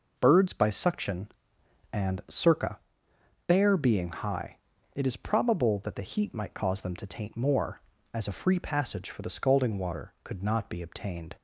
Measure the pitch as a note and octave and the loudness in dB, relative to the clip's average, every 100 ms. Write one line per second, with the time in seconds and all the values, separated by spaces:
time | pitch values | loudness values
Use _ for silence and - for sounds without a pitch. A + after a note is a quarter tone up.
0 | _ _ B2 F3 F#3+ - A2 - F3 - | _ _ 6 6 4 2 2 4 0 0
1 | - F2+ G#2 _ _ _ _ _ _ G#2 | -6 -4 -8 _ _ _ _ _ _ -2
2 | F#2+ F#2+ - - E3+ D#3+ - - _ _ | 0 -2 -4 2 2 4 0 -6 _ _
3 | _ _ _ _ - F#3 G3+ F#3+ C#3 G#2 | _ _ _ _ 2 4 4 4 4 2
4 | F2+ F2+ G#2 F2+ E2 - _ _ _ - | 0 -4 -4 -4 -6 -14 _ _ _ -4
5 | C3 - - A3 A#3+ G3 A#2+ G#2 G2+ G2 | -4 -4 0 0 2 2 2 2 -4 -8
6 | G2 - G#2 G#2 G2+ - G2 G2 F#2 F2+ | -4 -2 -2 -4 -8 -2 -2 0 -4 -6
7 | F#2 - G#2+ A#2 C3+ C3 E2+ - _ _ | -8 -8 -8 -2 0 0 -2 -8 _ _
8 | _ A2+ G#2 - - F#3 - D3 C#3 F#2+ | _ -6 -6 -2 0 0 0 -2 0 -4
9 | - - G2 - C3 C3+ B2+ G2 F2+ D#2+ | -8 -10 -6 -2 2 2 2 -2 -4 -6
10 | - _ - F2+ G#2 A2+ - F2 E2+ - | -10 _ -10 -4 -2 -2 -2 -8 -8 -8
11 | G#2 F2 D#2+ - | -6 -6 -10 -12